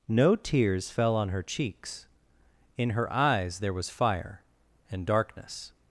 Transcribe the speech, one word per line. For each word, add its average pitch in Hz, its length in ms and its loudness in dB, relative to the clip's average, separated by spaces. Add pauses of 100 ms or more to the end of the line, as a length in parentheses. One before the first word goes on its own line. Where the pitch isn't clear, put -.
No 135 280 6
tears 107 540 0
fell 113 260 2
on 107 140 0
her 92 140 -4
cheeks. - 600 -8 (720)
In 120 140 0
her 113 200 -2
eyes 101 480 0
there 98 140 -2
was 90 160 -4
fire, 98 520 -2 (500)
and 92 140 -6
darkness. - 680 -2 (200)